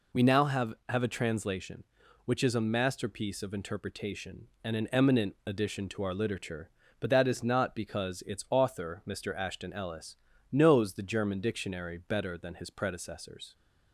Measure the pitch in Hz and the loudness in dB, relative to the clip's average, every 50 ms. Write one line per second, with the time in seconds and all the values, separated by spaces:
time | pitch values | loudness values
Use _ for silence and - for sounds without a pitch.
0 | _ _ - 127 123 131 131 139 147 147 135 131 123 113 107 _ _ - - 127 | _ _ 2 6 6 8 8 6 6 4 2 0 0 -2 -4 _ _ -2 0 0
1 | 123 113 - - 127 113 113 104 - 101 95 92 - - 85 - - _ _ _ | 0 0 0 0 0 0 0 0 -2 -2 -4 -4 -6 -10 -14 -16 -16 _ _ _
2 | _ - _ _ _ - 123 - 135 127 113 120 110 110 113 117 123 135 131 - | _ -20 _ _ _ -2 0 2 2 2 2 2 2 2 2 2 2 0 0 -2
3 | - 107 _ - 110 101 95 - - 95 104 101 95 - 117 98 - 98 - - | -6 -8 _ -4 -4 -4 -4 -6 -8 -6 -6 -6 -6 -6 -6 -6 -6 -8 -8 -6
4 | - 101 95 - - - 85 - 113 - _ _ - 113 113 110 113 - - 131 | -6 -6 -6 -6 -10 -12 -14 -16 -18 -20 _ _ -6 -4 -2 -2 -2 0 4 4
5 | 135 135 131 120 104 98 - _ _ 107 98 101 104 98 - - 101 92 - - | 6 6 6 6 4 0 -4 _ _ -6 -2 -2 -2 -2 -2 -6 -6 -6 -4 -4
6 | 98 92 90 95 110 107 98 90 - - 82 76 82 _ _ _ _ - _ _ | -2 -2 0 0 0 0 -2 -4 -6 -10 -10 -10 -10 _ _ _ _ -20 _ _
7 | - 117 131 131 131 127 120 - 117 117 123 127 127 - - 113 101 - - 107 | 0 4 4 6 6 4 0 0 0 0 2 2 2 0 -2 -8 -8 -4 -4 -4
8 | 95 92 90 - - 95 98 - - _ 120 131 131 127 - - 85 82 85 101 | -4 -4 -6 -8 -8 -8 -10 -10 -4 _ 4 4 4 4 2 -6 -8 -8 -8 -10
9 | _ 104 98 - - - - 95 95 90 - - - 90 87 101 98 87 82 80 | _ -8 -8 -6 -6 -6 -4 -4 -4 -6 -6 -8 -10 -10 -8 -6 -6 -6 -8 -10
10 | - - - _ _ _ _ _ _ _ - 135 151 165 147 123 110 98 - - | -12 -16 -18 _ _ _ _ _ _ _ 4 6 8 8 8 8 6 2 -4 -10
11 | 101 92 113 110 107 101 98 98 92 113 110 - - 101 92 90 90 85 85 85 | -8 -2 -2 0 0 0 -2 -2 -2 -2 -4 -2 -6 -6 -6 -6 -6 -8 -8 -10
12 | 87 _ 110 104 95 92 87 85 90 87 87 - 87 - _ - 107 95 87 87 | -6 _ -4 -2 -2 -4 -8 -8 -10 -12 -10 -10 -12 -14 _ -4 -4 -4 -4 -6
13 | - - 80 - - - - - - - _ _ _ _ _ _ _ _ | -10 -12 -12 -12 -14 -16 -16 -16 -18 -20 _ _ _ _ _ _ _ _